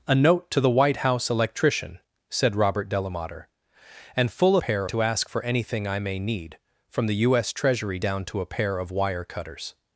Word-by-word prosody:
"A 135 Hz, -, +4 dB
note 175 Hz, +6 st, +5 dB
to 140 Hz, -, +2 dB
the 135 Hz, -, +5 dB
White 135 Hz, +3 st, +4 dB
House 125 Hz, -2 st, +1 dB
electrician," 115 Hz, -2 st, 0 dB, 0.3 s
said -, -, +1 dB
Robert 105 Hz, -1 st, +1 dB
Delamater, 95 Hz, -4 st, -5 dB, 0.7 s
"and 125 Hz, -2 st, +2 dB
full 190 Hz, +1 st, +4 dB
pair 105 Hz, -, 0 dB
to 115 Hz, +5 st, -2 dB
ask 110 Hz, -1 st, +1 dB
for -, -, -3 dB
anything 120 Hz, -3 st, -2 dB
I 100 Hz, +1 st, -2 dB
may 95 Hz, -1 st, -4 dB
need, 90 Hz, -7 st, -5 dB, 0.3 s
from 115 Hz, -, -1 dB
the 105 Hz, -1 st, 0 dB
U 120 Hz, +4 st, +4 dB
S 115 Hz, -, -1 dB
Treasury 110 Hz, -9 st, 0 dB
down 95 Hz, 0 st, -3 dB
to 100 Hz, -, -4 dB
a 90 Hz, -, -5 dB
pair 100 Hz, -4 st, -2 dB
of 90 Hz, 0 st, -6 dB
wire 95 Hz, -2 st, -2 dB
cutters." -, -, -10 dB
105 Hz, 195 wpm, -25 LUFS, 95-125 Hz, 0.7 s, note